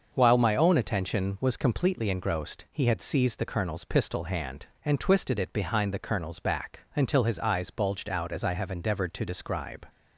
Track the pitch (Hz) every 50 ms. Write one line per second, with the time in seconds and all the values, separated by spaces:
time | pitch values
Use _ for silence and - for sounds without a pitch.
0 | _ _ _ 131 127 117 123 123 117 110 107 117 156 180 180 139 110 - 113 98
1 | 95 - - 101 92 98 95 - - 131 - - - 127 - - - 190 185 -
2 | 113 101 92 92 - 98 85 78 76 - - - - _ _ - 135 120 113 -
3 | - - - 139 127 123 - - 117 - - 110 95 87 78 82 - _ - 143
4 | - - - 92 85 82 92 82 73 65 67 - - - _ _ _ 147 147 135
5 | - - 190 190 - - 123 101 92 - _ 110 92 82 117 107 104 101 95 98
6 | - - 113 95 82 80 82 - _ - 82 71 - - - - - _ - 151
7 | 139 - - 139 107 - 110 - - 110 98 90 90 - _ - 98 98 98 -
8 | - 90 90 87 85 87 85 - 120 95 90 90 101 90 95 87 85 110 104 95
9 | 95 87 - - 110 87 90 - - - 98 78 69 64 60 - - - _ _
10 | _ _ _